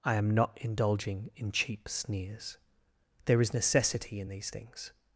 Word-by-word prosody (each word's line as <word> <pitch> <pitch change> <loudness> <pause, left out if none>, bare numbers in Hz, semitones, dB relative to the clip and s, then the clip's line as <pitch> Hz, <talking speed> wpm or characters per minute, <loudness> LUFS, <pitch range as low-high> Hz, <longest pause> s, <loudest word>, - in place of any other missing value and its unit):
I 115 -4 +2
am 105 0 +2
not 115 +2 +3
indulging 105 -3 -1
in 105 -4 -6
cheap 105 +1 -1
sneers. 105 +2 -5 0.7
There 120 -1 +6
is 115 -3 +2
necessity 120 -3 +3
in 95 0 -8
these 100 +1 -7
things. 115 +1 -10
110 Hz, 150 wpm, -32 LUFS, 100-115 Hz, 0.7 s, There